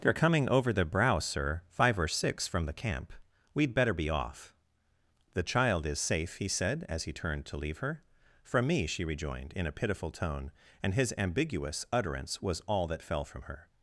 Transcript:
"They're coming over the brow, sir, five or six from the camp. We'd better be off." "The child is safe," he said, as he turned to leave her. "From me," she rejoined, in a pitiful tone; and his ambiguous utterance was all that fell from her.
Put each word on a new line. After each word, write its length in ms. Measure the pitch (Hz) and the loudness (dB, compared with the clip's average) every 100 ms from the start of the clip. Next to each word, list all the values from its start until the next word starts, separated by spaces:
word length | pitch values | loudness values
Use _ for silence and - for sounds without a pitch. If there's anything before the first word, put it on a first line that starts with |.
"They're 120 | 117 | 4
coming 360 | 110 160 165 131 | 4 4 6 6
over 240 | 131 123 | 4 4
the 140 | 98 | 2
brow, 340 | 82 92 127 90 | 2 4 4 4
sir, 420 | - 76 69 80 - | 0 -2 -2 -2 -6
five 320 | - 120 113 | 2 4 4
or 80 | 82 | 0
six 400 | - 156 - - | 0 -2 -2 -4
from 200 | 90 78 | -2 -2
the 60 | |
camp. 400 | - 117 67 71 - - _ _ | -4 -6 -6 -8 -16 -18 _ _
We'd 220 | 147 151 | 0 2
better 180 | 120 120 | 4 2
be 160 | 87 76 | 2 0
off." 460 | 76 60 - - _ _ _ _ _ _ _ _ | 0 -2 -8 -20 _ _ _ _ _ _ _ _
"The 100 | - | -4
child 420 | 85 120 127 87 | 0 2 4 2
is 140 | 78 71 | 0 -2
safe," 380 | - 85 82 - | 0 0 -2 -4
he 100 | 98 | -4
said, 380 | - 95 151 175 | 0 0 -2 -4
as 160 | 82 | -6
he 80 | - | -4
turned 340 | 78 82 73 69 | -6 -4 -4 -6
to 100 | 76 | -6
leave 220 | 73 78 | -6 -4
her. 240 | 135 156 _ _ _ _ | -6 -6 _ _ _ _
"From 220 | - 131 127 | 0 2 4
me," 200 | 170 80 | 2 0
she 160 | - | -2
rejoined, 480 | 82 76 78 64 69 | -2 -2 -4 -6 -8
in 140 | - 82 | -4 -4
a 60 | |
pitiful 380 | - 110 95 82 | -2 -2 0 -4
tone; 420 | - 87 71 67 _ - _ | -4 -4 -4 -8 _ -20 _
and 120 | 95 | 0
his 200 | 101 120 - | 2 0 0
ambiguous 680 | 95 87 160 87 71 - - | -2 0 -2 -2 -4 -6 -2
utterance 500 | 120 92 67 67 - | 0 0 -4 -6 -4
was 200 | 95 85 | -2 -4
all 260 | - 104 82 | -2 -2 0
that 160 | 80 | -4
fell 220 | - 76 | -2 -4
from 160 | 71 - | -4 -10
her. 240 | - 76 - _ | -12 -14 -16 _